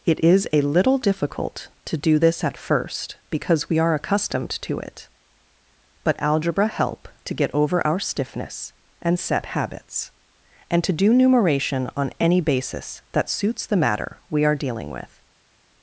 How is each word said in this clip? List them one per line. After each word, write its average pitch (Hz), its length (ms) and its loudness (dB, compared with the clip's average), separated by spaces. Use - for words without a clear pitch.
It - 180 2
is 185 280 6
a 151 100 4
little 175 360 2
difficult - 720 -4
to - 100 -4
do 156 220 2
this 165 260 4
at 147 140 -2
first, - 600 -4
because 156 400 0
we 160 80 2
are 165 160 2
accustomed - 560 -2
to - 180 -4
it; - 300 -14
but 160 160 0
algebra 160 480 0
help - 400 -4
to - 80 -6
get 135 180 -2
over 147 340 0
our 165 140 0
stiffness - 720 -6
and 175 180 2
set - 280 -2
habits - 640 -6
and 170 140 2
to - 80 0
do 190 200 2
numeration 185 840 4
on 139 240 -2
any 170 200 4
basis - 600 -4
that - 180 0
suits - 360 -4
the 208 100 -2
matter 123 440 -2
we 151 160 2
are 151 100 2
dealing 117 340 -6
with. - 320 -12